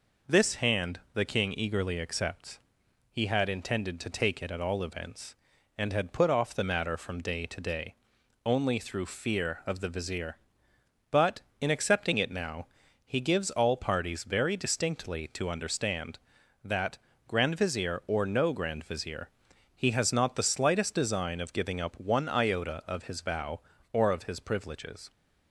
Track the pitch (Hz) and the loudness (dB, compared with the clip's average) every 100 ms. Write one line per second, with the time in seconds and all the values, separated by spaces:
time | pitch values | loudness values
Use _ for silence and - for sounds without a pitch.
0 | _ _ - 170 - - 120 104 90 90 | _ _ 4 6 6 2 2 4 0 -4
1 | _ 107 101 117 98 90 107 101 92 87 | _ 0 2 2 2 0 0 2 0 -2
2 | 82 - 87 - - - _ _ _ _ | -4 -2 -2 -4 -16 -20 _ _ _ _
3 | _ - 104 107 98 95 - 113 95 85 | _ -2 2 2 2 0 0 -2 -2 -6
4 | - - 107 - 85 85 87 98 87 85 | -8 0 0 0 -6 -4 -2 -2 -4 -6
5 | 85 - - - _ _ _ - 104 101 | -12 -12 -16 -18 _ _ _ -6 -2 0
6 | 90 - 170 123 117 - 95 87 85 82 | -2 2 4 4 2 -2 0 0 0 -4
7 | - 87 85 85 85 - 90 82 76 _ | -6 -6 -4 -4 -6 -6 -4 -4 -6 _
8 | _ _ _ _ 113 127 135 120 - 101 | _ _ _ _ 0 2 2 -2 -2 -4
9 | 90 - 117 104 85 82 - 95 92 87 | -4 -4 -2 0 0 -4 -6 -4 -4 -4
10 | 85 92 80 - _ _ _ _ _ _ | -4 -4 -6 -10 _ _ _ _ _ _
11 | _ 147 175 - _ _ 143 151 - 208 | _ 4 4 0 _ _ -2 0 2 2
12 | - 120 92 92 82 80 - _ _ _ | 4 0 0 -2 -6 -8 -12 _ _ _
13 | _ 131 127 185 190 - 120 127 - 92 | _ -2 2 0 0 2 2 2 0 0
14 | 87 82 - 98 147 196 - - 165 165 | 0 -6 -2 0 0 -2 -4 -2 -2 -2
15 | - 82 78 - 90 85 82 - 107 85 | -4 -6 -6 -4 -4 -2 -4 -2 -2 -2
16 | 78 - _ _ _ _ 101 101 95 - | -6 -12 _ _ _ _ -2 0 -2 -6
17 | _ _ - 113 135 165 202 123 90 87 | _ _ -2 2 4 4 0 2 0 -2
18 | - 107 98 107 165 127 82 78 - 80 | 0 0 2 2 2 0 -2 -4 -6 -6
19 | 80 76 - _ _ - _ _ 127 123 | -6 -8 -10 _ _ -20 _ _ 2 4
20 | 117 120 123 - - - 135 185 202 - | 2 4 2 2 0 4 4 4 0 0
21 | 117 101 87 87 87 - 95 90 85 - | 0 0 0 -2 -2 -2 -2 -2 -4 -4
22 | 92 120 151 120 113 90 85 78 - 90 | 0 0 2 2 2 2 -2 -6 -6 -6
23 | - 90 - 82 73 82 _ _ _ 113 | -6 -6 -2 -2 -4 -8 _ _ _ 4
24 | 107 90 - 90 - 104 - 78 - - | 4 4 -2 -8 -2 -4 -2 -10 -10 -14
25 | - _ _ _ _ | -18 _ _ _ _